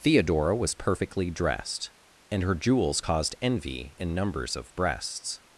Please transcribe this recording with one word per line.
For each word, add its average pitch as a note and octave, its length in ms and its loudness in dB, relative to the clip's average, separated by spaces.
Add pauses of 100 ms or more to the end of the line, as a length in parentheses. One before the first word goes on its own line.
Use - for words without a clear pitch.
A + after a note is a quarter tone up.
Theodora F2 540 4
was A#2 180 0
perfectly F#2 560 -2
dressed, - 600 -4 (400)
and G#2 100 0
her F#2 140 2
jewels F2+ 460 2
caused D#2+ 440 0
envy C#2+ 560 -4
in E2+ 160 -4
numbers E2 400 -2
of - 220 -10
breasts. - 640 -4 (160)